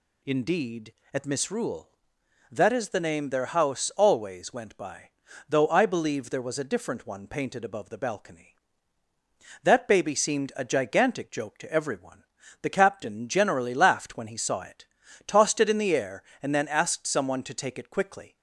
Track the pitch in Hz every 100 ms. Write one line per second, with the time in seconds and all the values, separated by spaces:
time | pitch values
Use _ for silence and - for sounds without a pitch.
0 | _ _ 143 135 120 180 123 113 110 _
1 | _ 139 139 139 - 214 180 82 - _
2 | _ _ _ _ _ 117 196 247 202 190
3 | 165 151 143 131 127 170 147 127 - -
4 | 208 135 101 92 85 123 107 - 98 87
5 | - _ _ - - 151 151 165 214 175
6 | 156 143 117 135 123 123 135 240 - 120
7 | - 98 101 147 131 120 107 107 98 104
8 | 127 104 - 85 _ _ _ _ _ _
9 | _ _ _ _ - - 160 254 - 196
10 | 151 135 - 143 139 - 127 143 127 180
11 | 254 - - - 107 _ - 156 156 98
12 | 87 - _ _ - - 151 - 196 -
13 | 113 104 120 180 208 143 123 127 180 110
14 | - - 110 113 - 107 - - - _
15 | - - - 208 214 - 208 214 208 147
16 | 98 95 _ - 139 147 147 151 170 -
17 | - 156 135 131 - 139 131 123 - -
18 | 190 - 101 _